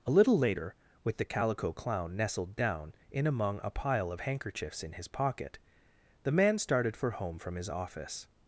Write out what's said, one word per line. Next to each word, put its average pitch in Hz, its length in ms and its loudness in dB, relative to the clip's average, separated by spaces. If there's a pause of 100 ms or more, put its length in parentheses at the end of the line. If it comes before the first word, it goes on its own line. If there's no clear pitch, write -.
A - 80 0
little 196 300 8
later, 95 380 2 (260)
with 113 140 0
the 113 80 0
Calico 110 480 0
Clown 90 420 -4
nestled 98 400 -2
down 80 380 -2 (180)
in 139 160 0
among 107 360 2
a - 80 -4
pile 104 420 0
of 87 80 -8
handkerchiefs 135 640 -6
in 78 100 -8
his - 160 -12
pocket, - 500 -4 (640)
the 139 80 2
Man 202 260 6
started 123 380 2
for 123 160 -2
home 85 260 -6
from 87 200 -6
his 87 120 -6
office. 80 600 -8 (180)